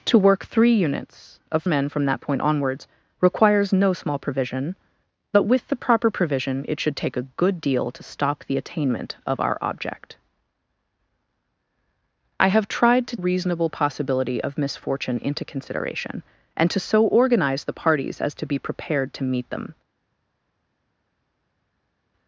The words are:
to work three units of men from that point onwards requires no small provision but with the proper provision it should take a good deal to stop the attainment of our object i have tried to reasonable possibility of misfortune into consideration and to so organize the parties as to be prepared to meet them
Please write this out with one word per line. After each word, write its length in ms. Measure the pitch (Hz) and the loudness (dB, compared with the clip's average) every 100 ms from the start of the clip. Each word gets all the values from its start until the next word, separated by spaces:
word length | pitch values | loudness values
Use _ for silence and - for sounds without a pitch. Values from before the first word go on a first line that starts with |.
to 120 | - 226 | 6 6
work 280 | 196 196 | 6 4
three 280 | - - 240 | 0 2 4
units 640 | 226 160 139 - - - - _ | 4 2 -2 -8 -20 -20 -20 _
of 120 | 160 - | -2 2
men 220 | 147 143 | 0 0
from 160 | 147 | 0
that 160 | 139 - | 0 0
point 200 | - 135 | -2 0
onwards 460 | 143 151 135 135 - _ _ _ | 0 0 -2 -4 -12 _ _ _
requires 520 | 180 - 214 208 202 | 2 6 4 6 2
no 200 | 190 196 | 2 2
small 260 | 180 - 147 | 0 -4 -4
provision 580 | - 135 127 131 143 190 _ _ _ _ _ | -2 -2 -2 -2 -4 -8 _ _ _ _ _
but 100 | 202 | 0
with 240 | - 254 _ | 4 0 _
the 100 | 254 | -4
proper 340 | - 233 226 | 2 2 2
provision 540 | - 160 135 135 131 - | 0 0 0 -2 -4 -4
it 100 | 156 | -2
should 180 | 156 147 | -2 -2
take 200 | 147 127 | -4 -4
a 120 | 131 - | -6 0
good 240 | 185 180 | 0 0
deal 300 | 143 127 120 | 0 0 -2
to 120 | - | -8
stop 420 | - - 143 147 | -18 -2 -2 -2
the 120 | - 135 | -2 -4
attainment 600 | - - 143 110 127 - - | -2 -2 0 0 -4 -8 -6
of 140 | 135 | -2
our 180 | 127 - | -2 -2
object 560 | - - - - - - _ _ _ _ _ _ _ _ _ _ _ _ _ _ _ _ _ _ _ _ _ _ | -4 -4 -8 -10 -18 -20 _ _ _ _ _ _ _ _ _ _ _ _ _ _ _ _ _ _ _ _ _ _
i 100 | 190 | 4
have 200 | 208 208 | 4 0
tried 380 | - 240 247 247 | 2 4 4 0
to 80 | |
reasonable 540 | 226 180 185 180 170 165 | -4 -2 0 -2 0 -2
possibility 720 | - 147 - 139 131 131 123 | 0 -4 -2 -2 0 0 -2
of 140 | 139 143 | -4 -4
misfortune 600 | 139 - - 135 - 120 | -4 -4 -6 -4 -4 -4
into 260 | - 143 | -4 -6
consideration 800 | - 135 - - - - - - - _ _ | -6 -8 -8 -6 -6 -6 -8 -10 -12 _ _
and 140 | - 170 | -2 0
to 80 | 190 | 0
so 260 | - 214 | 2 2
organize 600 | 220 233 254 233 139 135 | 4 4 4 2 2 -2
the 140 | - - | -6 -2
parties 400 | 165 151 - - | 0 0 -2 -4
as 120 | 147 | -4
to 100 | - | -4
be 140 | 147 143 | -4 -4
prepared 540 | - - - 143 131 | -4 -10 -4 -2 -2
to 80 | - | -4
meet 260 | 131 127 - | -2 -2 -4
them 260 | - - - _ _ _ _ _ _ _ _ _ _ _ _ _ _ _ _ _ _ _ _ _ _ _ _ | -10 -10 -14 _ _ _ _ _ _ _ _ _ _ _ _ _ _ _ _ _ _ _ _ _ _ _ _